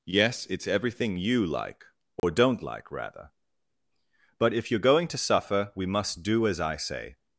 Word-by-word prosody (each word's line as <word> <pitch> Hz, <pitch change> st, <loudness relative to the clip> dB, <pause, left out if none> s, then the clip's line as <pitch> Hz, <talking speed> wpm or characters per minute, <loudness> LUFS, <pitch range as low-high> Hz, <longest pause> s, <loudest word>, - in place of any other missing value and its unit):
"Yes 105 Hz, +7 st, +2 dB
it's -, -, -6 dB
everything 115 Hz, -5 st, -1 dB
you 115 Hz, +4 st, +2 dB
like 75 Hz, -4 st, -6 dB, 0.3 s
or 90 Hz, -, 0 dB
don't 125 Hz, 0 st, +4 dB
like, -, -, -10 dB
rather. -, -, -10 dB, 1.1 s
But 115 Hz, 0 st, +3 dB
if 115 Hz, +1 st, -3 dB
you're 130 Hz, +4 st, +5 dB
going 165 Hz, +1 st, +3 dB
to 140 Hz, -, -6 dB
suffer, 100 Hz, -4 st, +1 dB
we 95 Hz, -1 st, -4 dB
must 95 Hz, -3 st, -2 dB
do 110 Hz, +1 st, +2 dB
as 95 Hz, -5 st, -1 dB
I 80 Hz, -3 st, -2 dB
say. -, -, -7 dB
105 Hz, 170 wpm, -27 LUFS, 95-120 Hz, 1.1 s, you're